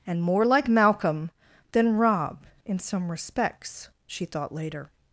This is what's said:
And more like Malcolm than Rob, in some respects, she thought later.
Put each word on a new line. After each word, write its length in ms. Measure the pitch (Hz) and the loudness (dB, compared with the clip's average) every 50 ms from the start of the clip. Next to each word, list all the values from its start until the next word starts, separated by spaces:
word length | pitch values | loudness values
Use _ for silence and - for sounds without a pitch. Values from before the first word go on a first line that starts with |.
| _ | _
And 180 | - 175 170 170 | -4 -4 -2 0
more 220 | 175 180 202 226 | 2 2 2 4
like 220 | 240 254 277 269 | 4 4 4 4
Malcolm 600 | 247 226 226 214 208 208 - - 170 156 156 156 170 _ _ _ _ _ _ _ _ - | 4 4 6 6 6 4 2 -2 -2 -2 -2 -8 -10 _ _ _ _ _ _ _ _ 0
than 240 | 226 226 233 220 | 2 2 4 2
Rob, 480 | 214 233 226 208 175 147 - - 139 - - _ _ _ | 4 2 2 2 0 -2 -6 -8 -14 -20 -20 _ _ _
in 140 | - 196 185 | -6 -6 -6
some 320 | - - - 190 180 170 | -6 -6 -6 -4 -4 -6
respects, 800 | 165 - - - _ 254 226 - - _ - - - - - - _ _ _ | -8 -10 -12 -8 _ -2 -2 -2 -2 _ -18 -18 -16 -16 -20 -20 _ _ _
she 180 | - - - 185 | -16 -10 -10 -10
thought 280 | - - 151 147 - - | -6 -6 -8 -8 -6 -8
later. 360 | 156 160 156 160 147 139 - _ _ _ _ | -8 -8 -8 -10 -10 -14 -16 _ _ _ _